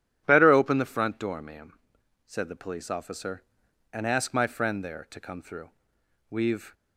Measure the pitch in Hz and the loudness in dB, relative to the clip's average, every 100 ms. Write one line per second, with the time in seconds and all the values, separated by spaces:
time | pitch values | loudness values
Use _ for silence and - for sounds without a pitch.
0 | _ _ - 147 160 139 135 135 123 - | _ _ 4 8 10 8 6 0 -2 -2
1 | 110 110 104 82 76 78 78 _ _ _ | -4 -2 -6 -6 -10 -16 -20 _ _ _
2 | _ _ _ - 85 85 95 85 - 90 | _ _ _ -8 -6 -8 -8 -10 -6 -8
3 | - 90 98 92 _ _ _ _ _ 113 | -8 -10 -8 -10 _ _ _ _ _ -6
4 | 110 127 - 127 120 - 113 101 90 78 | 0 0 0 0 0 0 -2 -2 -8 -10
5 | - 90 - 90 - 87 80 _ _ _ | -14 -16 -12 -14 -12 -14 -14 _ _ _
6 | _ _ _ 110 117 110 - _ _ | _ _ _ -2 0 0 -6 _ _